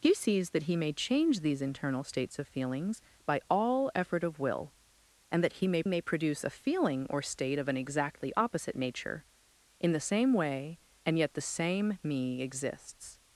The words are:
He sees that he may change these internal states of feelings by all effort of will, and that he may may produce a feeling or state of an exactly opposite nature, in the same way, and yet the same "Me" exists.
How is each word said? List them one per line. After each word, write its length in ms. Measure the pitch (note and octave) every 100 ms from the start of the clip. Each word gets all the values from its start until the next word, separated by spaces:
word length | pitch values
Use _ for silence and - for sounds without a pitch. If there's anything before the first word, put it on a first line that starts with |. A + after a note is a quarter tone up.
He 140 | D4+
sees 340 | G#4 - G3+ F3
that 140 | -
he 120 | D#3
may 180 | E3+ D3+
change 480 | D3 - C4+ E4 A3
these 200 | D3+ C3+
internal 420 | C#3 C#3 C#3+ C3
states 360 | C#3+ - B2 -
of 80 | C#3+
feelings 560 | C3+ B2+ C3 F#3 A3 - - -
by 120 | C#3+ -
all 400 | F#3+ A#3 C4 C4+
effort 300 | - F3+ F3
of 160 | E3+ D3
will, 340 | C3+ C#2 D3 _ _ _ _ _ _
and 140 | E3+
that 100 | E3+
he 140 | - F#3+
may 160 | E3+ F#3+
may 160 | F3
produce 420 | - D#3+ D#3 D3
a 80 | -
feeling 560 | - C4 F4+ A#3 C3 C3+
or 140 | C#3+
state 340 | - - C3+ C#3+
of 120 | C#3
an 80 | C3
exactly 560 | C3 D3 C#3+ - C3+
opposite 400 | - A#3 E3 -
nature, 500 | - B2+ - - D3+ - _ _ _ _ _
in 140 | F3
the 80 | D#3+
same 320 | - G#3 C4
way, 460 | A3+ D#3 C3+ D3 E3+ _ _
and 140 | - D#3+
yet 160 | D3
the 60 | -
same 560 | - - E3+ F#3+ G#3 F#3+
"Me" 380 | D3+ C#3 B2+ B2+
exists. 760 | C3 C3+ C3+ - - - - - _